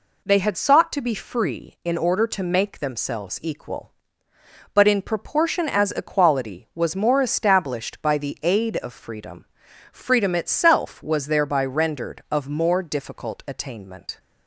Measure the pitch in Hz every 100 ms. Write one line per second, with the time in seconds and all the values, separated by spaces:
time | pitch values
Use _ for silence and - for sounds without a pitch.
0 | _ _ 196 202 196 185 - 285 339 294
1 | 240 214 - 247 180 101 64 _ 170 170
2 | 170 185 220 - 180 175 202 - 139 120
3 | - 113 98 - 165 143 - 95 - _
4 | _ _ _ _ - - - - 208 202
5 | - 214 - 294 320 - 311 202 202 -
6 | - - 175 139 113 90 _ - 165 185
7 | 220 269 254 - 208 190 151 120 - -
8 | 151 151 143 - 165 202 226 175 123 -
9 | - 107 92 90 - _ _ - - -
10 | - 240 196 175 - - 339 233 78 -
11 | 147 151 139 151 143 139 135 135 160 139
12 | 104 - _ 151 135 147 165 180 170 143
13 | - 127 120 101 - 135 139 113 98 92
14 | - - _ _